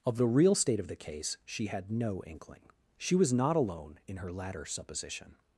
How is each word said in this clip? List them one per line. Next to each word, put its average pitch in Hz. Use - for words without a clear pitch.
Of 113
the 123
real 151
state 117
of -
the -
case -
she -
had 98
no 110
inkling. -
She -
was 180
not 127
alone 82
in 95
her 90
latter 92
supposition. -